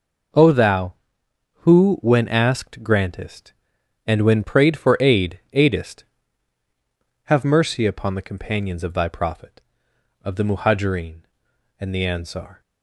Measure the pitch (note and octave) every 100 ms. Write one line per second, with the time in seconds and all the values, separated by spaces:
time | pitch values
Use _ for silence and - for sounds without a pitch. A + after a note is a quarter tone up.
0 | _ _ _ D3 D#3+ B2+ G#2+ F#2+ F#2 _
1 | _ _ _ _ _ _ - F3 G3 F#3+
2 | A2+ A#2+ A2+ A2+ A#2 C3 - - A2 G#2
3 | F#2+ - E2 - _ _ _ _ _ _
4 | - G#2+ G#2+ A2 G2+ C#3 D3 D#3 - B2
5 | C#3 A2 F2+ - _ C3+ D3 F#2+ - -
6 | _ _ _ _ _ _ _ _ _ _
7 | _ _ - D3+ C#3+ D#3 D#3+ - G#2+ -
8 | G2+ F#2+ - F#2+ - G#2+ G2 F2 F2 F2
9 | E2+ - E2 E2 - _ _ _ _ _
10 | _ _ G2+ F#2+ G#2 G2 - G2+ G2 F#2
11 | E2 E2 _ _ _ _ _ _ F#2+ F#2
12 | F#2 F2 E2+ F#2 - - _ _